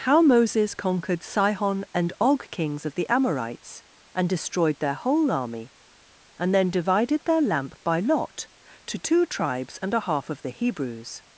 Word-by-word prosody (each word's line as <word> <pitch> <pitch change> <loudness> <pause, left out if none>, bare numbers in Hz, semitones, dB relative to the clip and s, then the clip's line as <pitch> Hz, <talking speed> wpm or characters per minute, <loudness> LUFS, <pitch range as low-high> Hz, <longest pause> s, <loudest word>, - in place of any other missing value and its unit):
How 300 +6 +7
Moses 230 -6 +5
Conquered 185 -2 -2
Sihon 200 -1 0
And 175 0 0
Og 270 +6 +2
Kings 150 -3 -4
Of 145 - -8
The 175 - -2
Amorites, 145 - -1 0.3
And 185 -1 +1
Destroyed 170 -4 0
Their 140 -2 -1
Whole 285 - +2
Army 115 -1 -5 0.6
And 180 +3 +1
Then 190 -2 +4
Divided 195 - +2
Their 325 -1 +3
Lamp 140 - -1
By 165 -1 +1
Lot 305 - -1 0.4
To - - -4
Two 345 +2 +3
Tribes 130 - -4
And 190 +2 -4
A 230 - +3
Half 155 -9 -2
Of 150 -3 -7
The 130 -3 -8
Hebrews. 130 - -5
185 Hz, 165 wpm, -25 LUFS, 150-235 Hz, 0.6 s, How